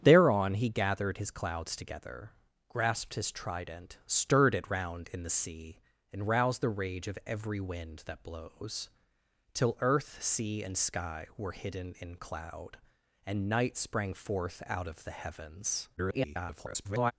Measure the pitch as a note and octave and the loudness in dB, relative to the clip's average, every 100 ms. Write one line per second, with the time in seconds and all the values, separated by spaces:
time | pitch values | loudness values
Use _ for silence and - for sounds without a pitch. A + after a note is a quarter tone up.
0 | - E3+ E3 G2+ G2 G2+ A#2+ G#2+ G2 G2 | 12 12 10 6 2 0 0 2 0 2
1 | G2+ F2+ G2+ - F2+ E2+ E2 - - D2+ | -2 -2 -6 -4 -4 -4 -6 -8 -6 -10
2 | - B1 A2 - _ _ _ A#2 A#2 A2+ | -10 -12 -14 -18 _ _ _ 0 0 0
3 | - - - - - F2 F2+ E2 F2+ - | -4 -4 -4 -4 -6 -6 -6 -10 -14 -18
4 | - - - C#3 C3+ G2+ - F#2+ F2+ E2+ | 0 0 6 6 6 4 -2 -2 -2 -6
5 | E2+ F#2 E2+ - - D#2+ D#2+ - _ _ | -8 -8 0 0 0 -6 -14 -16 _ _
6 | _ G2 G2+ A#2 B2 B2 B2+ G2+ F#2+ F#2 | _ -4 2 4 4 2 0 0 -2 -4
7 | F#2+ F#2+ - A2 G#2+ G#2 F#2+ E2+ D#2+ D#2 | -6 -8 -6 -6 -4 -4 -4 -6 -8 -10
8 | - D#2 - E2 E2 - A2 - - _ | -12 -12 -10 -10 -12 -10 -8 -6 -8 _
9 | _ _ _ _ _ - A#2+ - B2+ C#3+ | _ _ _ _ _ 2 2 2 2 2
10 | - - - - G#2+ G#2 G2 F#2+ - F2 | 0 -4 0 2 0 -2 -2 2 2 0
11 | F2 D#2+ D#2+ - G2 - G2+ F#2 F2+ E2+ | -4 -8 -10 -8 -8 -6 -6 -6 -8 -10
12 | F2 F2 - D#2+ E2 D#2+ F2 - - _ | -12 -12 -8 -8 -8 -10 -12 -16 -20 _
13 | _ _ - G#2 G2 A2+ B2+ - - A2+ | _ _ -6 -2 0 2 2 0 0 0
14 | G2 - - G2 F2 - - F#2+ E2+ D#2+ | -4 -6 -4 -2 -2 -6 -6 -4 -4 -8
15 | - - F2 E2 D#2 F2 G#2+ - - - | -12 -10 -10 -10 -14 -6 -4 -4 -6 -4
16 | F#2+ B2 G2 E2 F2 - - - G2 G#2 | -2 -2 -4 -4 -8 -10 -10 -8 -4 0
17 | A#2+ | 2